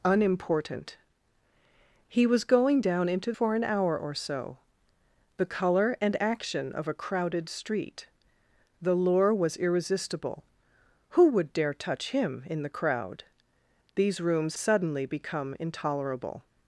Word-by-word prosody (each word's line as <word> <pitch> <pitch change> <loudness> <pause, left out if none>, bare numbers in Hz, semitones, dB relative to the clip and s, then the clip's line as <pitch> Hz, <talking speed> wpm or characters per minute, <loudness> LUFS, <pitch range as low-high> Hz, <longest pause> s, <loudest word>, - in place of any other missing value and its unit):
Unimportant. 185 -5 +1 1.1
He 240 0 +4
was 240 -2 +4
going 260 +2 +5
down 180 -4 +1
into 185 +5 -1
for 230 -1 0
an 225 +1 +1
hour 190 -8 +1
or 145 -1 -7
so. - - -6 0.8
The 185 - +1
colour 190 +6 +2
and 205 -1 +1
action 210 - -2
of 155 +1 -6
a 155 - -1
crowded 175 -2 -3
street; 215 +3 -6 0.7
the 180 +1 +2
lure 185 +4 +4
was 165 -6 0
irresistible. 175 +2 -2 0.7
Who 350 -2 +8
would 180 - 0
dare 150 -3 0
touch 230 - -5
him 135 - -1
in 160 -2 -5
the 145 - -5
crowd? - - -3 0.7
These 195 -2 +2
rooms 160 -2 0
suddenly 170 -11 +1
become 145 -1 -6
intolerable. 145 -5 -5
180 Hz, 130 wpm, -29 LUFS, 155-210 Hz, 1.1 s, Who